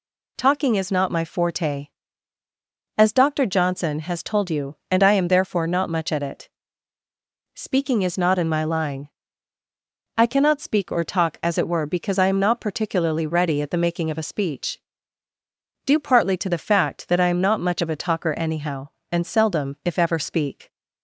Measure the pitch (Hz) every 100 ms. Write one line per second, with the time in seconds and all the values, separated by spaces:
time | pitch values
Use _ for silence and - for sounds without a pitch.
0 | _ _ _ - 269 294 269 208 190 185
1 | 190 170 165 - 170 - 156 143 143 _
2 | _ _ _ _ _ _ _ _ _ -
3 | 214 - 277 285 233 190 180 180 165 147
4 | 156 170 - 214 190 151 139 - _ 185
5 | 196 208 175 185 190 180 165 180 180 165
6 | - 151 139 - - _ _ _ _ _
7 | _ _ _ _ _ - - 262 277 233
8 | 185 - 180 185 165 156 156 160 151 139
9 | 147 _ _ _ _ _ _ _ _ _
10 | _ - 233 277 294 294 - 214 - 170
11 | 165 190 165 - 170 170 151 170 151 180
12 | - 190 190 196 202 233 214 - 220 190
13 | 165 156 156 170 180 147 147 170 175 170
14 | 160 160 156 - 185 143 - - _ _
15 | _ _ _ _ _ _ _ _ - 302
16 | - 247 185 185 185 170 - 202 151 -
17 | - 180 180 175 185 214 180 175 160 151
18 | - 165 170 147 160 156 147 139 139 _
19 | _ 175 175 220 220 165 139 139 175 170
20 | 170 160 - 170 147 - - _ _ _